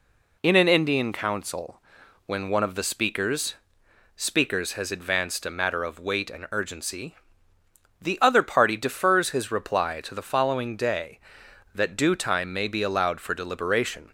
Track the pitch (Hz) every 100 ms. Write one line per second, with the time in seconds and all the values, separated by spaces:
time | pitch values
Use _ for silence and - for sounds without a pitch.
0 | _ _ _ _ 165 185 175 170 147 139
1 | 120 104 107 104 - 87 82 - _ -
2 | - _ - 98 98 104 104 95 - -
3 | 110 - 101 147 - - _ _ _ _
4 | _ - - 160 135 95 87 - 92 95
5 | 87 92 90 - 85 87 92 87 85 80
6 | 92 101 98 80 87 104 92 85 - 87
7 | 143 _ _ _ _ _ _ _ _ _
8 | 165 190 254 247 151 - 113 110 127 -
9 | 185 185 170 135 107 107 - 98 85 80
10 | - 98 - 135 135 131 120 107 120 90
11 | 82 - - - - - _ - 101 101
12 | 151 180 117 90 90 92 104 107 101 95
13 | 90 85 - 87 90 87 87 107 120 -
14 | 76